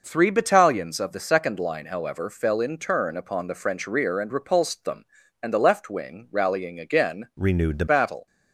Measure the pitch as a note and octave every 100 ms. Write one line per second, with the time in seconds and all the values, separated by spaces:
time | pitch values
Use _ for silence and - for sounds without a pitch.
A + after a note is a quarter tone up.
0 | - D#3 F#3+ G3+ A3+ G3 F3 A2+ E2+ D#2+
1 | F#2+ F#2+ - D#3+ D#3 F#2+ E2+ D#2 D2+ F2+
2 | D#2 C#2+ F#2 - A2+ G#2+ B2 D#3+ - F3
3 | F2+ E2 - F#2+ F2 E2+ G2+ F#2 - B2
4 | G#2+ F#2 G#2 C3+ - F3+ D#3 - - -
5 | _ _ _ _ A#2 G#2+ D3 G3+ - F#2+
6 | C2+ F2+ A#2+ G2+ F#2+ F#2+ F2+ E2+ E2 D#3+
7 | G2 F2 A#2 - F#2+ F2+ D#2+ D2 E2 D3
8 | A#2+ C#2 - _ _